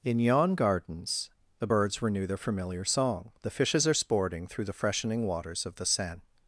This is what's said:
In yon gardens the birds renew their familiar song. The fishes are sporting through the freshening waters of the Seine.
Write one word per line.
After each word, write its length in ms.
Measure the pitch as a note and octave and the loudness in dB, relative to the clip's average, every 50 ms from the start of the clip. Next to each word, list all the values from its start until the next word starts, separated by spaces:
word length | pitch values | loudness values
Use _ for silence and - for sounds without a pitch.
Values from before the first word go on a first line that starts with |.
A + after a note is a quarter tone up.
| - | 0
In 140 | C3 A#2 | 2 2
yon 380 | A#2 A#2 A#2+ B2 C#3+ E3 F#3 F#3 | 4 4 6 6 4 4 2 2
gardens 720 | F3 B2+ G#2 F#2+ F2 - - D#2+ E2 F#2+ - - - - - _ _ _ _ _ _ | 2 4 2 2 2 -2 -6 -10 -10 -6 -4 -4 -4 -6 -8 _ _ _ _ _ _
the 80 | A#2 | 0
birds 360 | G#2 A2 G#2 G2+ G2+ - - | 2 4 4 4 2 0 -2
renew 240 | A#2+ A2 G2+ G2 F#2+ | -2 0 0 0 0
their 120 | F2+ G2 | -2 -4
familiar 480 | F#2+ - B2+ G#2+ F#2 F2+ F2+ F#2 F2+ G2 | -4 -2 -2 -2 -2 -2 -4 -6 -4 -2
song. 480 | - - C#3 C3+ B2+ G#2+ F2 - - _ _ | -2 0 2 2 0 0 -2 -8 -14 _ _
The 100 | - A#2 | -8 -8
fishes 340 | - - C3+ - - D#3 C#3+ | 0 0 0 2 2 2 2
are 140 | D#3 D3+ - | 2 2 0
sporting 480 | - _ A#2 G#2 F#2+ F2+ E2+ E2 F2+ | 0 _ 2 2 2 0 -2 -6 -8
through 160 | - - - | -8 -6 -6
the 160 | G#2+ G2 F#2+ - | -6 -6 -4 -2
freshening 480 | - G#2 G2 - - A2+ A2 A#2 A#2 | 0 0 0 0 -2 -2 -2 0 0
waters 380 | G2 F2 E2 D#2 D#2+ E2+ - - | 0 -2 -4 -4 -6 -8 -6 -8
of 100 | - - | -8 -8
the 100 | - F2+ | -4 -2
Seine. 360 | - - - G2 E2+ E2 D#2+ - _ _ _ _ | -2 0 0 -2 -6 -8 -12 -16 _ _ _ _